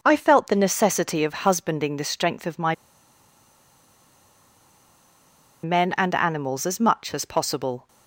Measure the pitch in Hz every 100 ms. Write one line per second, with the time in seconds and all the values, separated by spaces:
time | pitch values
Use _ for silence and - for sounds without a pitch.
0 | 269 302 - 277 - 202 196 - 202 -
1 | 170 160 151 - 196 180 - 156 143 143
2 | 147 - 175 - 175 156 160 160 _ _
3 | _ _ _ _ _ _ _ _ _ _
4 | _ _ _ _ _ _ _ _ _ _
5 | _ _ _ _ _ _ 165 175 180 -
6 | 185 - 170 156 135 131 175 185 226 -
7 | - 147 - 165 - 147 135 123 _ _